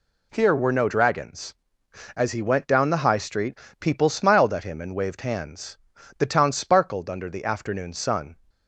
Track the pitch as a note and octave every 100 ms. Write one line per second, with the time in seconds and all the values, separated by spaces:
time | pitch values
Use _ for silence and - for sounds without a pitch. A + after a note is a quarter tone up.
0 | _ _ _ - A3 C#3 B2+ B2+ A2+ A2
1 | A#2+ F#2 B1 - - _ _ _ _ -
2 | - - B2 A#2 G#2+ C3+ - C3 C#3+ E3
3 | C3+ G#2+ - G#2+ A2+ - - _ E3 C#3
4 | D#3 - F#3+ G#3 A#2+ F#2 F2+ D#2+ F#2 F#2
5 | G2 F2 B2+ G#2+ D2+ D#2+ - - _ _
6 | - - C#3 D#3+ C#3+ C3+ - F#3 F3+ G2
7 | F2 F#2 F2+ F#2 A2 G#2+ - G2 F2+ E2+
8 | - G#2 D2 - _ _